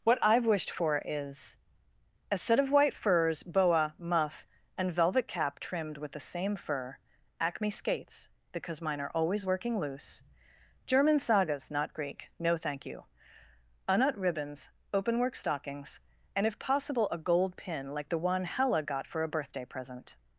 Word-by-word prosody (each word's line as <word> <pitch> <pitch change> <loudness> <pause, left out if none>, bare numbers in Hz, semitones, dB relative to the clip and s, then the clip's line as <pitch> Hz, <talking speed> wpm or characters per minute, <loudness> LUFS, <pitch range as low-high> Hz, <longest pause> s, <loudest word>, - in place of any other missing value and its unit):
What 235 0 +5
I've 230 +2 +6
wished 205 -4 +3
for 155 -4 +1
is: 140 -1 -3 0.7
A - - +3
set 230 +1 +6
of 275 0 +3
white 285 0 +6
furs, 165 -6 +3
boa, 170 -4 +3
muff, 170 -3 -1 0.3
and 185 -1 0
velvet 175 +8 +2
cap 145 -5 -2
trimmed 155 -4 -5
with 150 -1 -8
the 150 - -6
same 195 +7 +2
fur, 135 -7 -5 0.4
acme 175 +6 -1
skates - - -2 0.2
because 165 -3 -5
mine 150 -3 -3
are 140 - -5
always 175 +5 0
working 200 +5 0
loose, 140 -5 -3 0.6
German 285 +3 +5
sagas, 190 - +2
not 145 0 -1
Greek; 145 -2 -7
no 170 0 +3
thank 140 -4 -5
you, - - -9 0.9
unut 255 +8 +4
ribbons, 155 -6 -2 0.2
openwork 235 +5 +1
stockings, 140 0 -3 0.3
and 200 +2 +2
if 220 - 0
possible 275 -4 +1
a - - -3
gold 180 +3 +1
pin 150 -8 -6
like 150 0 -5
the 165 -1 -2
one 185 0 +1
Hella 255 -3 +2
got 135 -2 -3
for 160 -1 -3
a 160 - -4
birthday 140 -4 -4
present. 125 -1 -9
170 Hz, 160 wpm, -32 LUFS, 150-205 Hz, 0.9 s, I've